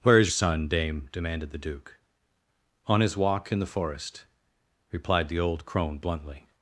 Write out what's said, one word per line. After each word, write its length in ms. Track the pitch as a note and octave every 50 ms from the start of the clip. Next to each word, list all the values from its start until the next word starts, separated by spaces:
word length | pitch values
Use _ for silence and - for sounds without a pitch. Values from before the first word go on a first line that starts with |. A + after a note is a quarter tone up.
| -
"Where 160 | B2 A#2 A2+
is 100 | A2 F2+
son, 380 | - - G2 F2 D#2+ D#2+ D#2 D2+
dame?" 400 | E2+ E2 D#2+ D#2+ D#2 D2+ C#2+ -
demanded 380 | - F2+ E2+ E2 E2 D#2+ D#2 D2+
the 80 | - D2+
duke. 400 | - D#2+ D2 C#2 _ - - _ _ _ _ _ _ _ _ _ _ _ _ _ _ _ _ _ _
"On 140 | - G#2+ G#2
his 160 | A2 G#2 -
walk 360 | G2+ G2 G2 G2 G2 - -
in 60 | G#2+ G2+
the 80 | F#2+
forest," 580 | F2+ - G2+ F2 D#2 C#2+ - - - - - - _ _ _ _ _ _ _ _ _ _ _ _ _
replied 380 | - E2+ - - F#2 F2 E2 D2+
the 100 | E2+ E2+
old 260 | F2 F2 E2 D#2+ -
crone 340 | - - G2 E2+ D2+ D2+ D2
bluntly. 480 | - F2 E2+ D#2 D2 D2 C#2 C#2+ _ _ _ _